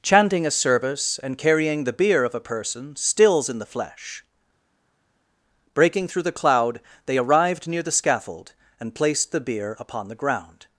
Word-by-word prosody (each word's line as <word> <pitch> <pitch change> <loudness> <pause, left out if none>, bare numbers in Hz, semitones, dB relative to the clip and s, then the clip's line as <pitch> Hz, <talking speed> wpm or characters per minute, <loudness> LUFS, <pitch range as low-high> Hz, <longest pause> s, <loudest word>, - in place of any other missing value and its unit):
Chanting 195 -5 +4
a - - -2
service 130 +2 +1
and 130 -1 -7
carrying 155 -1 +2
the 125 -2 -3
bier 195 -7 +3
of 120 - -2
a 120 - -5
person 120 +6 -7
stills 180 0 +4
in 120 -3 -7
the 105 - -9
flesh! - - -10 1.5
Breaking 180 +3 +3
through 175 +1 -4
the 175 - -2
cloud, 120 -4 +1 0.2
they 130 - -2
arrived 165 +7 +2
near 170 0 -3
the 165 -1 -7
scaffold 155 - 0 0.3
and 115 -1 -11
placed 150 -1 0
the 165 - -1
bier 110 -4 -7
upon - - -10
the - - -13
ground. - - -5
150 Hz, 165 wpm, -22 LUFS, 125-170 Hz, 1.5 s, Chanting